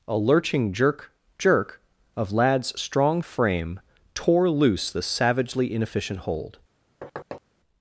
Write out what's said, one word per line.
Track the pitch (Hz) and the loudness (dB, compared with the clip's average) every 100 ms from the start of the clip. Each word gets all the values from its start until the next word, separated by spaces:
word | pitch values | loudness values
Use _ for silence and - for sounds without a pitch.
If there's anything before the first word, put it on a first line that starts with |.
| - | -2
A | 104 | 0
lurching | 107 160 - 147 110 | 4 2 2 -2 -2
jerk | 92 135 147 - _ _ - | 2 0 0 -16 _ _ -2
jerk | 190 135 104 - _ _ _ | 2 2 0 -12 _ _ _
of | - 98 | -6 -2
Lad's | 107 127 135 120 - | 2 2 2 -2 -8
strong | - 139 143 170 | -4 0 2 0
frame | - - 113 90 82 90 _ _ _ | -4 0 0 0 -4 -10 _ _ _
tore | - - 170 180 | -2 2 4 2
loose | 147 143 90 - | 4 4 2 -4
the | - | -6
savagely | - - 120 123 120 127 127 | -6 0 0 0 -2 -2 -2
inefficient | 110 110 107 - 95 | -2 -2 -4 -4 -8
hold. | - 80 - - _ _ _ _ - - - - _ _ _ _ | -4 -6 -8 -16 _ _ _ _ -16 -16 -14 -18 _ _ _ _